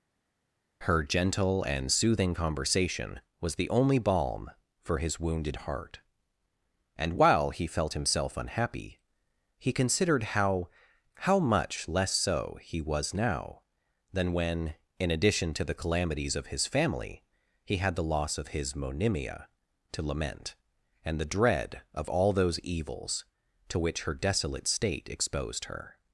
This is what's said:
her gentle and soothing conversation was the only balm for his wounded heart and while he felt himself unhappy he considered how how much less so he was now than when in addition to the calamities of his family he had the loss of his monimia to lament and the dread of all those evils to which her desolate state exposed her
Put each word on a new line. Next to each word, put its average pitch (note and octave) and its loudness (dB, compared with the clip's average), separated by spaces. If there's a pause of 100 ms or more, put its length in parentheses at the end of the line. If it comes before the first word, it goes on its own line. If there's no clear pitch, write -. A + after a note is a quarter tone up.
(840)
her D#2+ 4
gentle F#2+ 2
and C2 -2
soothing G2+ 4
conversation D2+ 0 (200)
was E2+ -2
the - -2
only C3 4
balm C2+ 0 (300)
for E2 -2
his D#2+ -2
wounded D#2+ -2
heart - -8 (960)
and E2 -2
while F2+ 4
he E2 -4
felt D#2 -2
himself C#2+ -2
unhappy B1 -6 (600)
he B2+ -2
considered C3 2
how G2 2 (560)
how G3 6
much A2+ 2
less F#2 2
so A1+ 0
he - -4
was D2 -2
now F2+ -2 (500)
than F2+ 0
when E2+ 0 (260)
in F2+ 0
addition E2+ 2
to D#2+ -4
the - -4
calamities E2 -2
of C#2+ -4
his - -4
family C3 -2 (380)
he G#2 -2
had F#2 0
the E2 -2
loss D2+ 0
of D2 -8
his C#2+ -4
monimia C#2 -2 (440)
to - -6
lament C#2+ -4 (480)
and D#2+ -2
the D#2 -2
dread E2 2 (100)
of D2+ -4
all F#2+ 4
those F#2 2
evils - -6 (420)
to - -2
which E2 0
her D#2+ -4
desolate D2+ -2
state - -2
exposed - -4
her G1+ -12 (140)